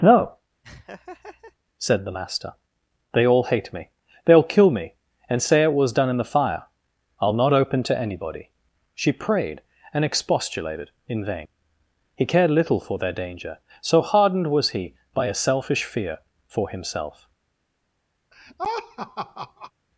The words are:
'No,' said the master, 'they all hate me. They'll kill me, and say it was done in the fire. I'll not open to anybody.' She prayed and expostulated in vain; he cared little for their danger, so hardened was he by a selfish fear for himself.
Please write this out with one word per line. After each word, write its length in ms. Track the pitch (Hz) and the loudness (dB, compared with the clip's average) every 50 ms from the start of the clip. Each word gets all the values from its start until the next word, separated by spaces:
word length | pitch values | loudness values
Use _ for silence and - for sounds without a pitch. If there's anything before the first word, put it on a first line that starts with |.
| 160 | 8
'No,' 300 | 196 247 196 - - - _ _ _ _ _ _ - - - - - 202 - _ - 370 _ _ 427 - _ - 453 _ _ _ _ _ _ | 8 8 6 4 -2 -8 _ _ _ _ _ _ -20 -20 -20 -20 -20 -20 -20 _ -20 -20 _ _ -20 -20 _ -20 -20 _ _ _ _ _ _
said 280 | - - 120 98 95 | -2 -2 -2 -2 -2
the 100 | - - | -8 -10
master, 380 | - - - - - - - - _ _ _ _ _ _ _ _ _ _ _ | -10 -10 -8 -10 -10 -10 -12 -16 _ _ _ _ _ _ _ _ _ _ _
'they 140 | - 120 120 | 0 2 4
all 180 | 123 123 127 117 | 6 4 4 2
hate 280 | - 127 110 - - | 0 -2 -2 -2 -8
me. 180 | - 87 78 _ _ _ _ _ _ _ _ | -14 -14 -14 _ _ _ _ _ _ _ _
They'll 180 | - 165 160 151 | 8 8 8 6
kill 260 | - - 208 202 185 | 4 4 6 6 6
me, 240 | 131 98 82 - _ _ _ _ _ _ _ _ | 4 0 -6 -8 _ _ _ _ _ _ _ _
and 140 | 123 123 | -2 -2
say 220 | - - 160 151 156 | 2 2 2 4 4
it 80 | 160 | 2
was 200 | 143 143 139 123 | 2 2 0 2
done 160 | 113 139 135 127 | 2 0 0 0
in 80 | 127 | 0
the 80 | 123 117 | -2 -4
fire. 420 | - - 147 139 107 82 85 - _ _ _ _ _ _ _ _ _ _ _ | 0 0 0 0 0 -4 -6 -10 _ _ _ _ _ _ _ _ _ _ _
I'll 120 | 101 104 | -2 0
not 200 | 104 113 123 143 | 2 2 2 4
open 300 | 143 135 135 - - 131 120 | 4 2 2 2 0 -4 0
to 140 | - 135 - | -2 -2 -2
anybody.' 520 | 120 107 95 85 85 80 76 76 - _ _ _ _ _ _ _ _ _ _ | -2 -6 -6 -8 -8 -10 -10 -12 -16 _ _ _ _ _ _ _ _ _ _
She 160 | - - - | -2 -2 -2
prayed 520 | - - - - 220 190 117 80 76 - _ _ _ _ _ - | -2 -2 -2 -2 -2 0 -2 -4 -8 -12 _ _ _ _ _ -8
and 120 | - 147 151 | -4 -4 -2
expostulated 880 | 143 - - - - 170 139 - - - 98 82 80 78 80 73 _ _ _ _ - | -2 -2 -6 -2 -2 -2 -2 -2 -6 -8 -8 -8 -6 -8 -8 -10 _ _ _ _ -8
in 160 | 120 110 98 | -6 -6 -4
vain; 240 | 104 95 82 76 _ _ _ _ _ _ _ _ _ _ _ _ _ _ | -6 -8 -8 -10 _ _ _ _ _ _ _ _ _ _ _ _ _ _
he 100 | - 131 | -4 -2
cared 280 | - - 175 180 160 | 0 2 2 2 4
little 260 | 147 160 165 - 123 95 | 2 0 2 2 -2 -2
for 200 | - - 98 95 | -2 -6 -6 -4
their 140 | 101 92 | -4 -6
danger, 460 | 87 - 92 87 87 - - 82 80 _ _ _ - _ | -6 -6 -10 -10 -12 -12 -14 -14 -14 _ _ _ -20 _
so 200 | - - - 165 | -2 2 2 2
hardened 520 | 160 - - 208 202 196 185 190 175 151 | 2 4 2 4 4 4 2 -2 -2 0
was 180 | 147 147 127 - | 0 0 0 -2
he 240 | - 104 90 85 _ _ _ _ | -4 -6 -8 -8 _ _ _ _
by 140 | _ - 127 | _ -4 -4
a 80 | 107 98 | -2 -4
selfish 480 | - - - 135 135 - - 147 - | -4 -2 -2 -2 -2 -2 -2 -4 -4
fear 380 | - - - 120 101 85 78 - _ _ _ _ _ | -4 -6 -6 -6 -6 -6 -10 -12 _ _ _ _ _
for 220 | _ - 117 101 - | _ -4 -4 -4 -4
himself. 580 | - - - - - - 78 73 - _ _ _ _ _ _ _ _ _ _ _ _ _ _ _ _ _ _ _ _ _ _ _ _ _ - - - _ 349 427 453 440 - - _ - 202 - - 214 - - _ - 143 _ _ _ - - _ _ _ _ _ | -6 -12 -12 -10 -8 -8 -8 -8 -12 _ _ _ _ _ _ _ _ _ _ _ _ _ _ _ _ _ _ _ _ _ _ _ _ _ -20 -20 -12 _ -6 -6 -6 -6 -10 -12 _ -14 -14 -12 -12 -12 -12 -12 _ -16 -18 _ _ _ -20 -20 _ _ _ _ _